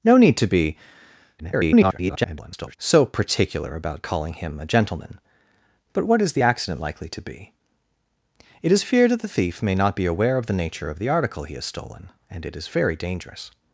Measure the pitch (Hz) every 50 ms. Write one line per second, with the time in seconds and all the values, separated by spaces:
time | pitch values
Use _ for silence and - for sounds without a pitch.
0 | - 226 247 262 240 175 - - 123 90 98 87 80 78 76 _ - - _ -
1 | - _ _ _ _ _ _ _ 82 85 - - - 80 214 233 190 190 - -
2 | 92 95 - - - - 82 73 - - - - 85 - - _ - - - 160
3 | 131 - - - 101 - - - 98 - - 87 71 65 71 82 82 80 76 78
4 | - - 90 80 78 82 82 - 90 80 73 73 78 82 - 117 107 - 92 78
5 | - - - - _ _ _ _ _ _ _ _ _ _ _ _ _ _ _ 196
6 | - 214 226 226 208 165 - 143 123 120 123 - - - 82 65 80 76 76 -
7 | 82 80 - - 87 - 57 - 95 _ _ _ _ _ _ _ _ _ _ _
8 | _ _ _ _ _ _ _ _ _ _ _ _ - 165 190 196 - - 247 247
9 | 247 233 247 226 - 208 - - 92 87 85 - 113 101 95 95 98 101 98 -
10 | 92 87 85 87 110 123 131 131 120 113 101 92 85 80 - - 80 78 78 80
11 | 101 131 151 175 143 - - 80 73 78 73 62 - - - - - - - -
12 | 92 92 _ _ _ _ - 85 78 76 78 82 80 - - 170 165 104 80 78
13 | 85 87 92 87 - - - - - - _ _ _ _